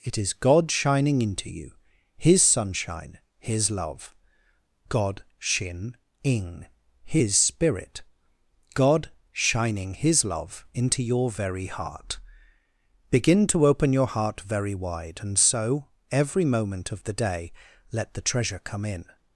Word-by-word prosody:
It 125 -4 -6
is 100 -3 -1
God 155 +5 +4
shining 140 -1 +2
into 100 -6 -4
you, - - -14 0.4
His 175 +4 +6
sunshine, 105 - +2 0.2
His 110 -1 0
love, 80 -10 -8 0.7
God 100 -1 -2
shin 90 +8 -3 0.3
ing 100 - -3 0.4
His 120 -11 +2
Spirit, 95 - +2 0.7
God 145 +4 +3 0.2
shining 105 -5 0
His 150 - +4
love - - -8
into 125 +1 0
your 125 +1 0
very 95 -3 -6
heart; - - -9 0.9
begin 165 - +5
to 165 -7 +4
open 145 -1 +3
your 130 -1 +3
heart 110 -3 -4
very 100 -1 -4
wide, 85 -4 -9
and 100 -1 -7
so, 115 +9 +4 0.2
every 145 +7 +1
moment 105 - -2
of 105 -4 -10
the 110 - -6
day, 85 -3 -4 0.4
let - - -6
the - - -8
treasure 105 -7 -1
come 105 +1 -9
in. 95 -5 -8
110 Hz, 130 wpm, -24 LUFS, 95-135 Hz, 0.9 s, His